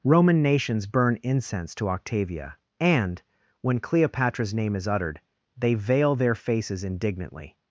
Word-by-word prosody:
Roman 165 +3 +6
nations 125 -8 +1
burn 120 +1 +2
incense 120 -9 -3
to 110 - -3
Octavia, 95 -6 -4 0.2
and, 120 - +2 0.4
when 125 -1 0
Cleopatra's 125 -7 +1
name 110 -1 -2
is 95 +1 -5
uttered, 90 -7 -2 0.4
they 120 -1 +1
veil 130 +7 +2
their 125 -2 +2
faces 110 -3 -3
indignantly. 95 -1 -6
115 Hz, 130 wpm, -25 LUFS, 100-130 Hz, 0.4 s, Roman